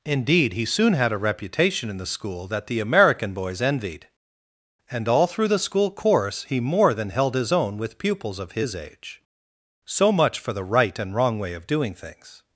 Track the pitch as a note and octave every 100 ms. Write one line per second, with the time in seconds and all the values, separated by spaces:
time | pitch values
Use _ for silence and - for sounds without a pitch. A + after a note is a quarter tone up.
0 | - C#3+ A#2+ F3 B2 A2+ A2+ - A#3 D#3+
1 | A#2 G#2+ G#2+ G2+ G2 - F#3 F#3+ A2+ F#2+
2 | F2+ - G#2+ F2+ F#2 G#2+ - A#2 G#2+ E3
3 | F#3 - G2+ F#2+ F#2 F#2 B2+ C#3+ G2+ D#2
4 | - _ _ _ _ _ _ _ _ B2
5 | A2 B2 F3 - G#3+ G3+ - G3 G3+ -
6 | A3 D#3+ G2+ - - C3 A#2+ F3+ F#3+ G#2+
7 | G#2 G#2 C3+ C3 A#2+ F3 G#2+ G#2 A2 -
8 | G3+ G3 A2 F#2+ F#2 A2 A#2+ F#2+ D2 -
9 | - - _ _ _ _ _ _ - -
10 | G3+ F#3+ C#3 - - G2+ F#2 A#2 A2 -
11 | F#2+ G#2+ B2+ G#2+ F#2+ F2 - D3+ A#2+ F2+
12 | E2 - - - _